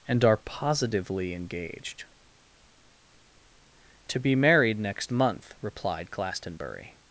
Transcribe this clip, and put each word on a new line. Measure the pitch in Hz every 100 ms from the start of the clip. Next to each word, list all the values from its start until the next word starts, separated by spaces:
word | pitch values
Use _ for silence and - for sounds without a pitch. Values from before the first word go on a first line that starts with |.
| -
'And | 123
are | 117 110
positively | - - 143 151 120 107 87 95 92
engaged?' | 87 87 85 85 - - - - _ _ _ _ _ _ _ _ _ _ _ _ _ _ - - _ - - -
'To | 131
be | 135 131
married | 143 165 117 107
next | 104 98 -
month,' | 123 131 92 - -
replied | 107 - 95 82 90
Glastonbury. | - 92 - - 80 71 50 - - _